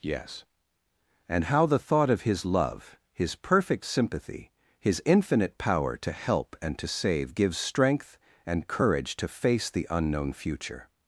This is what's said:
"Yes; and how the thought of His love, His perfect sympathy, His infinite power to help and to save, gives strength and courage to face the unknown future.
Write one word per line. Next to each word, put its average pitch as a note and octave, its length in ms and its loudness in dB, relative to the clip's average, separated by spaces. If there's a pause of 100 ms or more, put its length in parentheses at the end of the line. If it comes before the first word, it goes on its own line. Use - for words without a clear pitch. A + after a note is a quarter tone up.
"Yes; - 440 -6 (840)
and E2+ 160 2
how C#3+ 200 4
the C#3+ 140 2
thought D3+ 300 2
of A2+ 120 2
His G2+ 240 -2
love, D#2 520 -2 (160)
His E2+ 220 -2
perfect F#3 500 0
sympathy, - 640 -4 (280)
His - 260 0
infinite D3+ 540 4
power D2 380 0
to - 160 -6
help D#2+ 480 -2
and E2 180 -4
to - 80 -8
save, D2 480 -2
gives G2 220 2
strength - 600 0 (300)
and E2+ 200 -2
courage D#2+ 500 0
to F2 120 -4
face - 400 0
the - 220 -2
unknown D2 420 0
future. - 560 -8 (180)